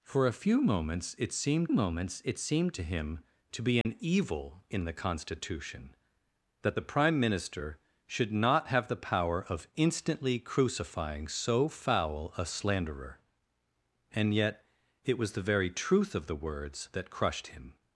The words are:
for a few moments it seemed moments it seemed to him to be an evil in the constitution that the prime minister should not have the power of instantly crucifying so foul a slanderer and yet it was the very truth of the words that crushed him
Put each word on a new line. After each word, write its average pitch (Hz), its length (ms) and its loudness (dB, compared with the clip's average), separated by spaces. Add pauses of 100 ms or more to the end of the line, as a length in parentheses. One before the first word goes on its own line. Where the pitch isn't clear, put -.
for 135 240 4
a 117 60 2
few 226 280 2
moments 90 560 2
it - 140 -2
seemed 160 400 0
moments 95 520 0
it 123 140 -2
seemed 165 380 0
to - 80 -6
him 80 380 -4 (320)
to - 100 -6
be 120 160 4
an 113 220 0
evil 90 680 0
in 95 140 0
the 82 80 -2
constitution - 1000 -6 (680)
that 104 140 0
the - 80 -4
prime 151 380 2
minister 87 600 0 (280)
should 110 240 0
not 120 360 4
have 123 200 2
the 113 80 -2
power 87 480 0
of - 320 -4
instantly 156 600 2
crucifying 80 920 -2
so 123 400 0
foul 80 680 -2
a 90 80 -2
slanderer 78 760 -2 (920)
and 107 220 2
yet 107 300 2 (400)
it 120 140 0
was 110 140 0
the 101 100 -4
very 95 280 4
truth 196 440 0
of 85 140 -4
the 82 80 -2
words 73 560 -8
that 92 180 -6
crushed - 380 0
him - 260 -16 (220)